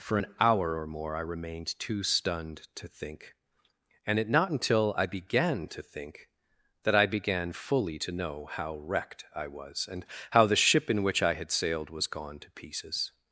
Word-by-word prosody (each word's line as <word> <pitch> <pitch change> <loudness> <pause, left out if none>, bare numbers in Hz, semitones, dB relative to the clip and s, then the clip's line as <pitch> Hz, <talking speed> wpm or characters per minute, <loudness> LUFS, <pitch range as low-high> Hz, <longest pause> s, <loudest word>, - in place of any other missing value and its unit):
For 110 - -1
an 100 0 -2
hour 95 -8 +4
or 80 - -7
more, 80 0 -7
I - - -4
remained 85 0 -6
too 105 -4 -4
stunned 80 -4 -1
to - - -10
think; 75 0 -13 0.7
and 105 +1 +1
it 110 0 0
not 185 +10 +4
until 110 -7 +2
I 95 - +3
began 95 0 -1
to - - -10
think, 75 +2 -14 0.5
that 110 - +4
I 105 0 +8
began 95 -4 -2
fully 85 - -2
to 90 - -4
know 75 -5 -6
how 80 +1 -6
wrecked 75 - -5
I 75 - -6
was, 70 0 -6
and - - -10 0.2
how 115 -1 +8
the 105 0 +2
ship 155 - +6
in 105 -3 +1
which 100 -1 +2
I 85 -1 +4
had - - -10
sailed 80 -2 0
was 80 -1 -1
gone 75 -1 -10
to - - -18
pieces. - - -5
85 Hz, 190 wpm, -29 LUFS, 80-105 Hz, 0.7 s, I